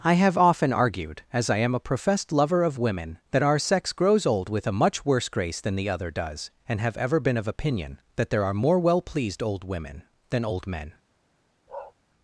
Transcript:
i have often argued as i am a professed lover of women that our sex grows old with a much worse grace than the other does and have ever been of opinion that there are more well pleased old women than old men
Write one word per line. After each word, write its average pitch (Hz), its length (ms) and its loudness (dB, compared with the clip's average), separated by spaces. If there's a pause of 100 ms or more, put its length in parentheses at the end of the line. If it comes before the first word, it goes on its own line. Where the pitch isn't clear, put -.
i 170 120 6
have 185 200 4
often 170 380 4
argued 92 480 -2 (100)
as 120 160 0
i 107 100 2
am 120 180 0
a 123 40 -4
professed - 520 -2
lover 151 320 2
of 143 160 -2
women 87 400 -4 (140)
that 135 100 4
our 147 160 4
sex - 340 0
grows 196 340 2
old 98 220 0
with 104 200 -2
a 98 100 0
much 170 260 2
worse 131 240 2
grace 87 320 -4
than 98 140 -2
the 98 140 -2
other 90 200 -4
does 78 440 -8 (160)
and 110 120 -2
have 113 160 -2
ever 131 220 0
been 123 180 0
of 110 120 -4
opinion 92 500 -4 (160)
that - 160 -2
there 107 140 0
are 98 100 -2
more 143 240 2
well 170 240 2
pleased 123 400 -4
old 98 220 -4
women 80 400 -8 (260)
than 120 140 -2
old 92 240 -4
men 80 240 -8 (1300)